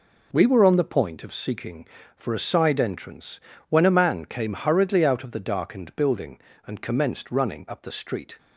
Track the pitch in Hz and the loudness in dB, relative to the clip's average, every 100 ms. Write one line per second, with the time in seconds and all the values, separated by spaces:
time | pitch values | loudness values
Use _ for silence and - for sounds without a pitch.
0 | _ _ _ 139 233 254 196 180 165 143 | _ _ _ 4 6 8 6 6 2 0
1 | 95 80 - - - 120 90 82 82 - | 0 -4 -12 -8 -6 -6 -8 -14 -18 -20
2 | - _ - 110 - 175 160 135 113 87 | -20 _ -6 -4 0 2 2 2 -2 -2
3 | - 80 - - - - _ 160 180 180 | -12 -16 -18 -20 -20 -20 _ 4 6 4
4 | 180 92 80 127 110 98 156 175 196 190 | 2 0 -6 -6 -4 -2 0 2 2 2
5 | 151 127 123 113 95 98 87 95 87 - | 2 0 -4 -8 -4 -4 -4 -10 -12 -2
6 | 147 107 76 64 _ _ - 104 - 123 | 0 0 -6 -14 _ _ -12 -10 -4 -2
7 | 143 - - 123 123 76 - 117 - - | -2 -4 -4 -2 -2 -4 -12 -12 -12 -12
8 | - 113 - - _ | -8 -8 -8 -20 _